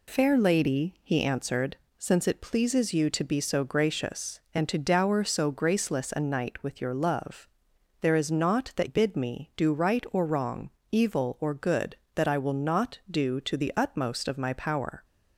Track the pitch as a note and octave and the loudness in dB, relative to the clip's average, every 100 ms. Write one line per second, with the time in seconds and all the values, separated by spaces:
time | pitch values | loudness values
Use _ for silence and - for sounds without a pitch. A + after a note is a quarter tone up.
0 | - - C4+ C#4 G3 E3 D3 C3+ E3+ - | -4 2 4 6 6 4 4 0 -2 -6
1 | _ D#3+ C3+ B2+ - B2 C3+ - _ _ | _ 0 2 -2 -2 -2 -2 -6 _ _
2 | - F3+ F3+ - - A3+ A#3+ C4 A3 E3 | 2 2 2 -4 -2 0 2 0 0 0
3 | D3+ - C#3+ C#3+ - C#3+ C3+ D3 D#3 - | 0 -2 -2 -2 0 -2 0 0 0 0
4 | - - - - _ D#3+ D#3 D#3+ C#3 F3+ | -6 -8 -12 -12 _ -4 -2 -2 2 2
5 | G3 G#3 G3+ - D3 C3+ D#3+ G3+ - C#3 | 4 0 0 0 -2 0 0 0 0 -4
6 | - - D3 C3+ B2 - C#3 - B2 C3 | -2 -4 -2 -2 -4 -6 -10 -6 -6 -2
7 | E3+ D3+ - - - _ _ _ _ _ | -2 -2 -6 -16 -20 _ _ _ _ _
8 | E3 D#3+ D3 D#3+ E3+ A3+ - - D#3 G3+ | 2 2 2 2 2 2 -2 -4 0 2
9 | A3 F3+ B2 A#2+ D3 - D#3 D3 F3 A#3+ | 2 2 -4 -6 -12 0 0 2 2 0
10 | - F#3+ E3 D3+ A#2+ - C#3 _ _ A3 | -2 -2 0 0 -2 -6 -10 _ _ 2
11 | A3+ D3+ B2 - D3+ C#3+ F3+ C#3 - - | 2 2 -2 -2 -4 -2 0 0 0 -8
12 | _ - D3+ C#3+ C3+ C#3 D3+ E3+ B3 - | _ -2 0 2 0 -2 0 0 -2 -8
13 | - E3 C3 C3 - C#3 C#3 - C#4 - | -6 -2 0 -2 -4 -2 -2 0 -2 -2
14 | B2 A#2+ - C3+ C3 C3 - D3+ - - | -4 -2 -4 -4 -4 -4 -4 -2 -4 -10
15 | _ _ _ | _ _ _